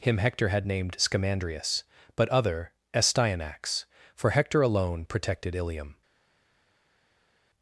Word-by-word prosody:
Him 120 Hz, -4 st, +2 dB
Hector 115 Hz, +2 st, +1 dB
had 100 Hz, 0 st, 0 dB
named 95 Hz, -2 st, -3 dB
Scamandrius, 95 Hz, -5 st, 0 dB, 0.3 s
but 115 Hz, -, +3 dB
other 85 Hz, -10 st, +1 dB, 0.2 s
Astyanax; 90 Hz, -, +2 dB, 0.3 s
for -, -, +2 dB
Hector 150 Hz, +1 st, +3 dB
alone 95 Hz, -9 st, +1 dB
protected 90 Hz, +2 st, -4 dB
Ilium. 80 Hz, -5 st, -6 dB
95 Hz, 100 wpm, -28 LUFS, 85-115 Hz, 0.3 s, but